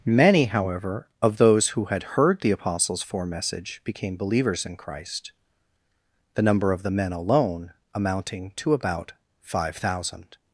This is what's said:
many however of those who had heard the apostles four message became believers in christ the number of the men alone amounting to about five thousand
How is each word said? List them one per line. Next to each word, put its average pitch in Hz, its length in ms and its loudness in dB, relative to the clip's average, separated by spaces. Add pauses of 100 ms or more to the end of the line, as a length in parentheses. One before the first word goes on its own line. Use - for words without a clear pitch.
many 143 420 6
however 95 640 -4 (120)
of 107 160 4
those 110 320 6
who 107 160 -2
had - 320 -4
heard 180 240 4
the 110 120 2
apostles 90 500 -2
four 92 240 -6
message 87 580 -8
became 98 320 -6
believers 101 480 0
in 90 140 -12
christ - 540 -12 (1040)
the 110 60 0
number 101 300 4
of 92 120 -4
the 101 60 -2
men 95 220 -2
alone 87 640 -2 (200)
amounting 95 600 -4
to - 160 -2
about 92 400 -2 (300)
five 80 340 -4
thousand 92 640 -6 (140)